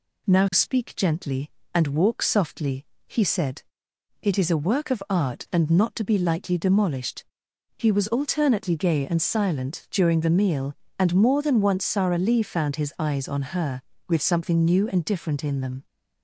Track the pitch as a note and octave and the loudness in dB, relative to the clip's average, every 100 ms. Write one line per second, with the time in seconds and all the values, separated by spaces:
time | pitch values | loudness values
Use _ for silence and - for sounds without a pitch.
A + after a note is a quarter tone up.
0 | _ _ - F#3 G3 - - C4 - - | _ _ 2 2 4 0 0 -2 -2 -2
1 | F3+ D#3 C#3 C3+ D3 - - F3 D3 C#3+ | -2 -2 -2 -4 -6 -14 -4 0 0 2
2 | G3 - - G#3+ E3+ - D3 C3+ _ _ | 0 0 -2 0 -2 -4 -4 -4 _ _
3 | _ - G3+ - C#3 - _ _ _ _ | _ -2 0 0 -4 -6 _ _ _ _
4 | _ _ G3+ G3 E3+ D#3+ D#3 C4 - A#3+ | _ _ -2 0 0 0 0 -2 -2 -6
5 | - F#3 C3+ A#2+ - F3 D3+ E3+ A#3 - | -2 0 0 -4 -2 0 2 2 2 -2
6 | G#3 G#3 F3+ D#3+ - F3+ F#3+ G3 G3 C3 | 0 0 0 -2 -2 -2 2 2 2 -2
7 | B2+ - _ _ _ _ _ _ A3+ G3+ | -8 -12 _ _ _ _ _ _ 0 2
8 | G3 B3 C#4+ - D4 A3 - D#3+ F3+ D3+ | 0 -2 -2 0 2 2 0 0 2 0
9 | C3+ E3+ - A3 G3+ C#3+ B2+ - _ - | 0 -2 0 0 0 0 -4 -8 _ 0
10 | E3+ E3 D#3+ F3 G#3 C#3+ C3+ - - - | 2 2 2 2 2 0 -2 -8 -18 -2
11 | F3+ F3+ A3+ C#4 D4 A#3+ G3+ F#3+ - G#3 | 2 4 4 2 2 2 2 0 -2 -2
12 | F#3 F3 F#3+ A#3+ G#3+ F3 D3+ C#3+ D3 - | 0 0 0 0 0 -2 -2 -2 -6 -2
13 | D#3 C#3 C3 C#3+ C#3 F3+ D3+ B2+ _ - | -2 -2 -4 -4 -4 -4 -4 -4 _ -20
14 | - E3 - E3+ E3 E3 E3 F3+ G#3+ F#3+ | -4 -2 0 -2 0 2 2 2 2 -2
15 | D#3+ F#3+ - D3 D3 C#3 C3 C3 - _ | -2 -4 -4 -4 -4 -4 -4 -8 -14 _
16 | _ _ | _ _